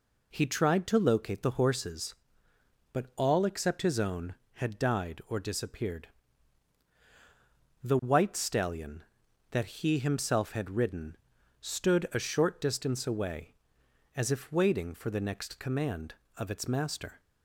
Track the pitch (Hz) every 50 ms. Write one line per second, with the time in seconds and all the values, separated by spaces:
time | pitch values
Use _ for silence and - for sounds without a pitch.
0 | _ _ _ _ _ _ - - 151 127 - - 165 151 165 190 180 - 214 226
1 | 196 131 113 110 - - 98 - - 131 123 - 127 131 131 - - 90 80 78
2 | - - - _ _ _ _ _ _ _ _ _ _ _ _ _ _ _ - 127
3 | 127 123 _ - 131 135 147 175 196 196 190 - - 185 - - - 185 135 113
4 | 104 95 90 87 85 90 92 _ _ _ _ - 127 117 107 - 131 127 120 101
5 | 90 85 80 - - - 113 104 95 107 98 - - 104 - - 120 95 85 80
6 | - - _ _ _ _ _ _ _ _ _ _ _ _ _ _ _ _ _ _
7 | _ _ - - - - _ _ _ _ _ _ _ _ _ _ - 120 135 127
8 | 123 123 139 151 196 202 - - - - - 110 92 87 85 80 78 73 76 80
9 | - _ _ _ _ _ _ _ _ _ - 123 117 - - - - 160 156 143
10 | 120 147 143 131 - - 127 110 104 - - 113 104 92 95 113 123 101 90 85
11 | 78 78 78 _ _ _ _ _ _ _ _ _ - - - - - 185 180 175
12 | 175 - - 120 - - - - 156 180 - - - 139 127 - - 135 127 127
13 | - 131 117 104 101 90 82 78 80 - _ _ _ _ _ _ _ _ _ _
14 | _ _ _ 131 120 113 139 127 - - 151 170 185 202 175 98 85 85 87 -
15 | - 117 104 104 101 101 98 - - - - _ - 131 131 139 151 143 95 80
16 | 80 80 - _ _ _ _ - 110 95 104 - - - 127 135 151 147 - -
17 | - 90 - - _ _ _ _